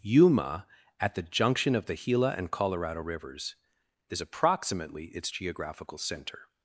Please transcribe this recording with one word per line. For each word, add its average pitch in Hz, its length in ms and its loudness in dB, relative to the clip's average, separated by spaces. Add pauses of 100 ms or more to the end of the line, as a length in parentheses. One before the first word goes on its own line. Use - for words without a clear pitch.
Yuma, 107 600 6 (340)
at 101 140 0
the 95 80 -4
junction 123 540 2
of 101 100 0
the 85 100 -4
Gila 123 420 0
and 90 140 -6
Colorado 87 500 -2
rivers, 80 580 -8 (540)
is 90 120 -6
approximately 82 880 -2
its - 220 -8
geographical 80 680 -8
center. - 500 -10 (160)